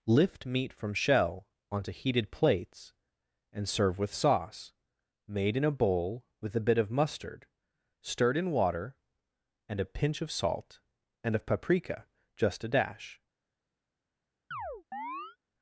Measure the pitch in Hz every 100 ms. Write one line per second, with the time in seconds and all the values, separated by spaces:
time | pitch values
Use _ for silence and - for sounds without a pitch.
0 | - 117 165 - 127 127 131 - 104 104
1 | - 127 87 92 - _ _ 101 98 -
2 | 131 123 107 - 156 95 - - - _
3 | _ _ _ _ _ 107 101 - 98 90
4 | 101 - 147 110 85 - - _ _ _
5 | _ _ - 101 101 123 151 143 107 90
6 | 87 120 _ _ 107 117 104 120 101 127
7 | 151 - - - - _ _ _ _ _
8 | - - 123 143 180 135 90 85 110 -
9 | _ _ _ _ _ _ - 101 95 -
10 | 147 156 - - 85 85 - - _ _
11 | _ _ 117 107 - 107 - 180 - -
12 | - _ _ - 107 - 113 131 117 -
13 | - - _ _ _ _ _ _ _ _
14 | _ _ _ _ _ 1077 784 466 _ -
15 | 906 1077 1077 1077 _ _